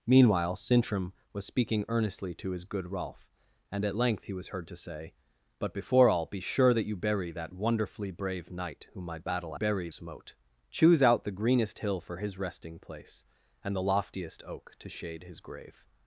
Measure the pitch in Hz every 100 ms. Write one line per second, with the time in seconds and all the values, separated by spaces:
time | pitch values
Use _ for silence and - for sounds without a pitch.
0 | - 131 123 90 87 92 - 123 - 101
1 | 90 - _ 101 - - 113 107 - 117
2 | 107 - 95 85 95 90 87 101 87 92
3 | 73 - _ _ _ _ _ 101 101 95
4 | 123 107 - 95 90 95 82 87 90 78
5 | 80 _ _ _ _ _ 101 101 - 127
6 | 123 90 80 98 - - 127 113 104 101
7 | 107 104 87 82 82 92 107 113 101 -
8 | 101 87 95 92 85 90 87 71 - 92
9 | 85 80 90 90 85 76 107 101 87 -
10 | 82 73 - - _ _ _ - 165 160
11 | 127 117 107 95 113 127 110 - 104 95
12 | - 87 104 95 92 - 87 82 - 76
13 | - - _ _ _ _ 101 95 95 101
14 | - 95 82 - 80 80 - _ - -
15 | 85 82 87 85 - 71 - _ _ _